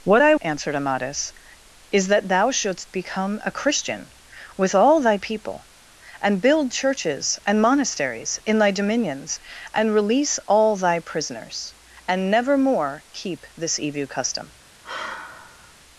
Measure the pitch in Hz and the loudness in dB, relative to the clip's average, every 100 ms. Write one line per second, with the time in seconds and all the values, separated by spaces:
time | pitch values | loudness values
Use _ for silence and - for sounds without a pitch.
0 | - 220 294 294 170 147 - 147 139 131 | 6 6 6 4 2 -4 -4 -2 -2 -2
1 | 127 143 - - - - - - - 202 | -4 -6 -10 -12 -20 -20 -20 -20 -2 0
2 | 190 202 196 185 233 262 208 175 - 190 | 2 0 2 2 2 0 -4 -6 -8 -10
3 | - 190 190 208 - - - - - 104 | -6 -6 -4 -4 -8 -2 -2 -2 -4 -10
4 | - - - - - - 190 196 240 320 | -10 -20 -20 -20 -16 -2 2 6 6 6
5 | 240 208 - 214 - 76 - - - - | 4 0 -2 -8 -8 -12 -16 -20 -20 -20
6 | - - 208 196 247 311 262 - 269 269 | -20 -4 0 2 4 4 2 -2 -2 -2
7 | 165 135 - - - 214 220 285 254 - | -4 -4 -4 -2 0 2 4 2 0 -2
8 | 139 113 - - - 214 208 196 202 233 | -4 -4 -10 -8 -2 2 2 2 0 0
9 | 190 135 160 - - - - - 220 214 | -2 -6 -10 -12 -12 -18 -6 -2 2 2
10 | 208 254 294 - - 208 220 202 180 170 | 2 0 0 -4 2 4 4 2 0 0
11 | - 165 - 113 143 - - - - - | -2 -6 -6 -10 -12 -14 -14 -18 -20 -14
12 | - 185 190 220 247 277 269 220 143 151 | -4 -2 2 2 2 2 2 2 -2 -6
13 | - - 202 160 - - 160 - 147 143 | -14 -12 -10 -10 -12 -8 -6 -4 -4 -6
14 | 139 - 131 - 151 - - - - - | -6 -6 -6 -8 -12 -20 -20 -20 -14 -10
15 | - - - - - - - - - | -10 -12 -16 -18 -20 -20 -20 -20 -20